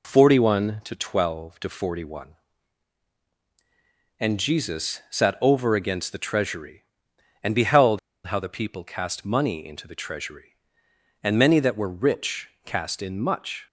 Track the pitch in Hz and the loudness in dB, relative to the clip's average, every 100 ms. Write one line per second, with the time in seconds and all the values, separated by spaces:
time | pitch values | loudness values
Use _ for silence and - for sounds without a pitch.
0 | - 135 139 135 113 101 104 107 - 92 | 4 8 8 8 6 4 0 -6 -12 -10
1 | - 98 87 80 80 _ 92 - 92 85 | -4 0 0 -2 -14 _ -10 -6 -6 -4
2 | 78 76 73 78 _ _ _ _ _ _ | -8 -12 -16 _ _ _ _ _ _ _
3 | _ _ _ _ _ _ _ _ _ _ | _ _ _ _ _ _ _ _ _ _
4 | _ _ 110 104 - 160 110 80 - - | _ _ -2 -2 -2 -2 -2 -6 -8 -10
5 | _ - 104 - 127 139 123 107 95 92 | _ 0 0 2 2 2 2 -2 -2 -6
6 | - - - 107 101 87 73 73 _ _ | -8 -10 -4 -2 -2 -8 -14 -20 _ _
7 | _ _ _ _ 104 110 113 147 123 104 | _ _ _ _ -2 0 4 6 6 4
8 | _ _ - 101 92 - 110 - 87 - | _ _ -6 -6 -6 -8 -8 -8 -12 -8
9 | 90 - 101 120 143 82 76 76 85 85 | -8 -8 -2 0 0 -4 -10 -16 -16 -14
10 | - 76 - 73 _ _ _ _ _ _ | -10 -10 -10 -14 _ _ _ _ _ _
11 | _ _ 104 107 139 160 131 104 98 90 | _ _ -2 4 6 6 2 -2 -6 0
12 | 135 110 - - - _ - 95 80 - | -2 0 -6 -8 -14 _ -6 -6 -6 -8
13 | 95 95 135 147 - - - | -8 -4 -4 -4 -8 -14 -14